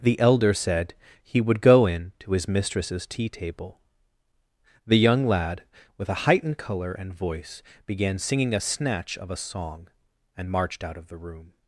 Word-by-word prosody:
The 120 -1 +2
elder 120 -4 +5
said 85 -2 -2 0.3
he 125 - -1
would 115 -2 +1
go 125 0 +9
in 85 0 -4
to - - -13
his 95 -3 -1
mistress's 95 -3 -3
tea 115 -2 -6
table. 85 -5 -12 1.1
The 110 0 +6
young 120 +4 +5
lad, 90 -5 -1 0.3
with - - -9
a - - -3
heightened 160 -5 +3
color 90 -6 -6
and 95 0 -10
voice, 85 -2 -8 0.2
began 100 -2 -3
singing 125 +3 -1
a 100 - -1
snatch 120 - -3
of - - -14
a - - -7
song, 80 +2 -9 0.5
and 90 0 -9
marched 95 0 -3
out 80 0 -10
of 85 0 -17
the 85 - -15
room. 85 0 -16
95 Hz, 175 wpm, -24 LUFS, 85-115 Hz, 1.1 s, go